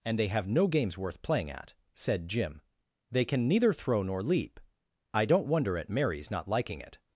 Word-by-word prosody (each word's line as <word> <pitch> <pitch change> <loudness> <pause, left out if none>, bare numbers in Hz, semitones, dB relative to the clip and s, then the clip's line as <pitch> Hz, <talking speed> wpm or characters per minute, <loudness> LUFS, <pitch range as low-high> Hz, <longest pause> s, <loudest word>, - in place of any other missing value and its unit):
"And 115 0 -1
they 110 -2 +1
have 105 -1 -1
no 170 - +4
games 135 - 0
worth 95 -3 -7
playing 75 - -1
at," 65 - -14 0.2
said 85 - 0
Jim. 85 -8 -3 0.5
"They 125 +1 +3
can 125 -2 0
neither 225 - +5
throw 125 - 0
nor 95 0 -3
leap. - - -1 0.5
I 110 0 +3
don't 175 - +4
wonder 140 - +1
at 80 - -7
Mary's 75 0 -1
not - - -4
liking - - -2
it." - - -17
110 Hz, 200 wpm, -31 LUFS, 95-140 Hz, 0.5 s, neither